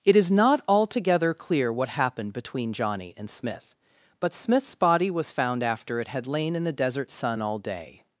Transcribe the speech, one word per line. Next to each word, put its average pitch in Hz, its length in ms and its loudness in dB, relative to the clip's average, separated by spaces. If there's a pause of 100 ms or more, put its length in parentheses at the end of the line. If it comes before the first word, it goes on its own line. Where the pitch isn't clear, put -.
It 196 120 6
is 190 160 6
not 226 360 4
altogether 185 680 2
clear 131 360 0
what 123 180 -2
happened 120 440 -2
between 117 400 -6
Johnny 101 420 -4
and 104 140 -12
Smith, - 460 -10 (440)
but 170 140 -2
Smith's 262 400 0
body 175 380 2
was 165 180 -4
found 123 320 -2
after 117 380 -2
it 117 80 -4
had 123 180 -6
lain 156 300 -4
in 170 80 -4
the 170 100 -4
desert 131 380 -2
sun 117 280 -4
all 107 200 -4
day. 87 440 -10 (160)